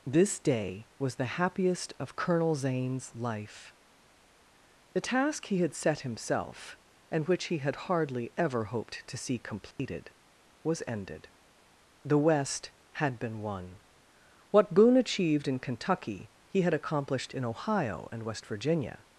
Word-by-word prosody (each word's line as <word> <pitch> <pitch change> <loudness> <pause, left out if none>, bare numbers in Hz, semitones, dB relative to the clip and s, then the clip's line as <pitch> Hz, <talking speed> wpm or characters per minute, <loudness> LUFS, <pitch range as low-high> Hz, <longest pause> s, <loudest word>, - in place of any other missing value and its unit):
This 180 +8 +5
day 110 - -1
was 135 -2 -3
the 125 -4 -2
happiest 180 0 +1
of 140 -2 -8
Colonel 165 -3 +2
Zane's 130 -2 -3
life. 115 -3 -7 1.2
The 185 - +2
task 265 +9 +1
he 195 -3 0
had 170 -4 +1
set 155 -3 +1
himself, 120 -5 -4 0.4
and 160 -1 0
which 180 -1 +2
he 175 -3 -1
had 140 -1 -3
hardly 145 -10 -1
ever 125 -10 +1
hoped 100 - -7
to - - -9
see - - -3
completed, - - -9 0.5
was 160 +1 0
ended. 105 -6 -8 0.7
The 150 +1 +4
West 145 -2 +3 0.2
had 140 -7 -1
been 110 -3 -6
won. 95 -2 -8 0.7
What 210 -4 +7
Boone 230 +7 +10
achieved 165 - +3
in 130 -2 0
Kentucky 115 - -3 0.2
he 195 - +2
had 175 -2 +3
accomplished 145 -3 -1
in 130 0 -4
Ohio 185 - -2
and 115 -1 -9
West 110 -1 -7
Virginia. 145 +8 -2
145 Hz, 140 wpm, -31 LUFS, 120-175 Hz, 1.2 s, Boone